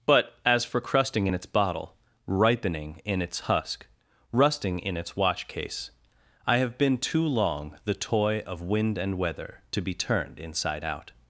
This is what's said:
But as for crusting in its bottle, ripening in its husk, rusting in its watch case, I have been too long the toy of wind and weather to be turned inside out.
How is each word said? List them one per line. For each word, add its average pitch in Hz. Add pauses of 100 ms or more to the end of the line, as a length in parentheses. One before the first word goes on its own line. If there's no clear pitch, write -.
But 139 (100)
as 120
for -
crusting 120
in 92
its 90
bottle, 87 (300)
ripening 95
in 95
its -
husk, - (440)
rusting 117
in 90
its -
watch 92
case, - (540)
I 120
have 123
been 135
too 160
long 82
the 104
toy 107
of 87
wind 107
and 95
weather 82 (100)
to 98
be 90
turned -
inside 80
out. 76 (180)